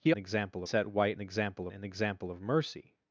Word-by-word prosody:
He 160 - +7
example 100 -2 -2
set 105 +3 +2
white 105 0 +3
example 95 -2 -2
an 100 +2 -14
example 100 -2 -2
of 90 +1 -10
mercy. 150 +7 0
100 Hz, 175 wpm, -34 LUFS, 95-105 Hz, -, He